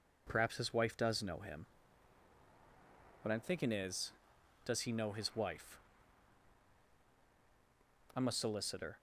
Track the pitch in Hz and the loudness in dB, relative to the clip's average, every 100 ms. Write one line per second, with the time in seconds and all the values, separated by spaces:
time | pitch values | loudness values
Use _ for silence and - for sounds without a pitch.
0 | _ _ - 110 113 - 117 120 113 - | _ _ -2 2 2 2 0 4 2 4
1 | 113 110 98 82 101 76 - - - - | 2 2 -2 -4 -6 -10 -12 -18 -20 -20
2 | - - - - - - - - - - | -20 -20 -20 -20 -20 -20 -20 -20 -20 -20
3 | - - 110 110 - 180 131 104 95 90 | -20 -6 0 0 0 2 2 2 0 -2
4 | - - - - - - - 117 127 113 | -4 -8 -20 -20 -20 -10 -2 -2 0 0
5 | 107 104 101 113 98 80 - - - - | 0 -2 -4 0 -2 -2 -12 -20 -20 -20
6 | - - - - - - - - - - | -20 -20 -20 -20 -20 -20 -20 -20 -20 -20
7 | - _ - _ _ _ _ _ _ _ | -20 _ -20 _ _ _ _ _ _ _
8 | - 131 127 - 113 104 - 95 80 - | -8 0 0 2 0 -2 -4 -6 -8 -8